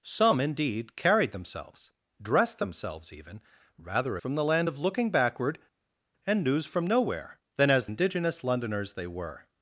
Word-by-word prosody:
Some 220 - +4
indeed 135 -6 -2
carried 205 +4 +4
themselves, 90 -4 -10 0.3
dressed - - +3
themselves 80 +2 -6
even, 90 +8 -16 0.4
rather - - -2
from 130 +2 -5
the 150 0 0
land 165 +2 +3
of 155 -4 -3
"Looking 205 +6 0
Backward" 125 +2 +1 0.7
and 205 -1 +2
"News 145 +3 +1
from 175 +2 -2
Nowhere" 235 +2 0 0.2
than 140 0 +6
as 130 -4 +4
indigenous 170 - -1
Londoners 105 -5 -2
they 90 -2 -7
were. 85 -3 -10
140 Hz, 150 wpm, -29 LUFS, 105-170 Hz, 0.7 s, than